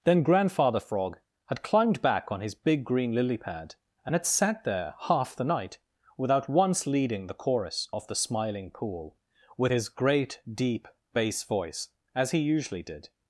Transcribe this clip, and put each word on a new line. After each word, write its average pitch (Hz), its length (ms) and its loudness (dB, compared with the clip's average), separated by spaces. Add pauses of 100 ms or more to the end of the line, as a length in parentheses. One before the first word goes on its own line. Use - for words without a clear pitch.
Then 170 200 6
Grandfather 160 560 4
Frog 95 400 -4 (280)
had - 140 -6
climbed 220 400 4
back 110 300 0
on 98 100 -4
his 104 140 -6
big 156 280 0
green 123 300 0
lily 123 240 0
pad 80 380 -10 (280)
and - 120 -2
had 170 100 -2
sat 214 380 0
there 90 380 -2
half 143 340 0
the - 80 -2
night 127 340 -2 (400)
without 135 320 2
once 180 380 2
leading 127 400 0
the 95 80 -8
chorus 113 580 -2
of 107 140 -6
the 104 80 -8
Smiling 107 560 -4
Pool 85 460 -8 (400)
with 127 160 2
his 120 180 0
great 139 520 0 (120)
deep 120 360 -2 (260)
bass 110 300 0
voice 92 460 -4 (240)
as 131 180 0
he 170 60 2
usually 147 440 0
did. 76 260 -12 (220)